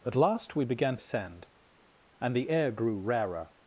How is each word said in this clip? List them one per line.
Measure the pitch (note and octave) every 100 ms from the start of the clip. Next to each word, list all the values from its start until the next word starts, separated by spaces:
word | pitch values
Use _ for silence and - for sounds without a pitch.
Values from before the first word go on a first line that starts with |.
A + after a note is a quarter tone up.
At | B2+
last | B2+ E3+ A3+ -
we | D3+
began | B2+ A#2+ C3+
ascend, | G#2+ - A#2 F#2 F2 - - _ _ _ _ _ _
and | B2 B2
the | C3+
air | D#3+ C#3+
grew | A2+ A2+ G#2
rarer. | G2+ A#2+ G2+ E2+ E2 -